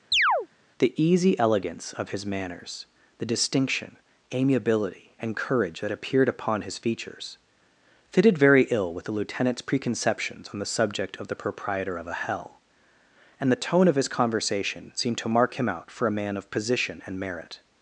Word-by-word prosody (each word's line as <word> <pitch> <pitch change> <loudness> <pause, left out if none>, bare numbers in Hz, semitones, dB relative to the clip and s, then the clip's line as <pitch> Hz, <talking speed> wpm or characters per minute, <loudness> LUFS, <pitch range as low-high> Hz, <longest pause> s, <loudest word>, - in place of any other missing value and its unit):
The 370 -2 +3
easy 180 +2 +4
elegance 110 -4 0
of - - -6
his 100 0 -7
manners, 95 -3 -7 0.3
the - - -5
distinction, 130 +3 0 0.4
amiability, 115 -6 0
and 115 -2 -5
courage 80 - -1
that 105 0 -4
appeared 135 +5 +2
upon 110 -4 -1
his 95 -4 -8
features, 115 -1 -6 0.7
fitted 185 -2 +6
very 140 -2 +9
ill 85 -1 0
with 90 - -10
the 110 - -5
Lieutenant's 120 +4 -2
preconceptions 130 -6 -2
on - - -8
the - - -4
subject - - -2
of - - -10
the - - -4
proprietor 95 -3 -4
of 85 - -12
a 85 - -5
hell; - - -7 0.8
and 130 -2 +2
the - - -1
tone 180 +2 +5
of 170 - +5
his 135 - +2
conversation 110 -5 -1
seemed 115 -2 -1
to 115 - -4
mark 120 +3 +3
him 120 -4 0
out 85 -4 -6
for 120 - -1
a 105 -1 -1
man 100 -1 -3
of 100 +1 -13
position 120 +5 -1
and 95 -1 -8
merit. 90 -4 -8
115 Hz, 170 wpm, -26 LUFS, 100-130 Hz, 0.8 s, very